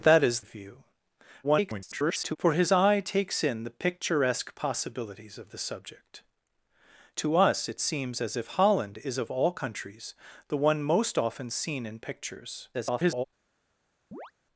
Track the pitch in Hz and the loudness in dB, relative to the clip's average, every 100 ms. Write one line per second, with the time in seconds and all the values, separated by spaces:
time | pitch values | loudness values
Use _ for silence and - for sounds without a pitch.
0 | 160 160 131 117 - 107 98 127 _ _ | 8 8 6 0 -8 -16 -16 -18 _ _
1 | _ _ - - 139 151 202 104 - - | _ _ -20 -8 2 2 2 -6 -8 -2
2 | 151 - - 156 170 151 180 185 196 208 | -2 -2 -6 0 2 2 4 6 6 4
3 | 190 196 190 - 147 113 117 - 180 175 | 0 -2 -2 -2 -2 -2 -8 -4 -4 -2
4 | - 160 131 120 - - 147 123 123 117 | -2 2 2 0 -6 -6 -4 -4 -6 -6
5 | 110 98 110 120 101 - - 98 - - | -8 -10 -14 -16 -14 -10 -8 -10 -12 -20
6 | _ - _ _ _ _ _ _ _ - | _ -20 _ _ _ _ _ _ _ -20
7 | - - 151 165 180 107 - - - 151 | -12 -4 0 4 4 4 -4 -6 -4 -4
8 | 127 120 113 127 - - 202 185 101 98 | -4 -4 -4 -4 -4 4 4 4 0 -6
9 | 139 123 113 131 156 180 127 107 104 107 | -6 -4 -4 0 0 0 -8 -8 -12 -14
10 | - - - - _ 143 147 156 147 175 | -18 -18 -20 -20 _ 2 2 2 2 2
11 | 226 - 117 - 123 - - 139 113 113 | 2 0 -2 -4 -8 -6 -6 -6 -6 -8
12 | - 127 - - 120 - - 131 117 120 | -12 -10 -10 -12 -12 -14 -8 -6 -2 0
13 | 175 123 127 _ _ _ _ _ _ _ | 0 0 -6 _ _ _ _ _ _ _
14 | _ 233 - _ _ | _ -16 -16 _ _